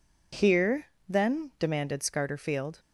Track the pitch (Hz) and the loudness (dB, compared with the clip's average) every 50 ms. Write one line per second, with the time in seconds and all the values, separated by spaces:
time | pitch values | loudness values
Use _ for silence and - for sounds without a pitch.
0 | _ _ _ _ _ _ - - 202 202 180 175 180 208 254 302 - _ _ _ | _ _ _ _ _ _ -2 2 4 4 6 4 4 2 0 -2 -6 _ _ _
1 | _ - 185 202 202 226 269 320 320 269 _ _ 170 160 156 147 143 139 143 143 | _ -2 0 2 2 2 0 -2 -4 -10 _ _ -2 0 0 -2 -2 -4 -4 -4
2 | - - - 147 143 139 143 143 - 160 147 135 135 151 165 - _ _ | -4 -4 -2 -2 -4 -4 -6 -6 -4 -4 -4 -2 -4 -6 -10 -14 _ _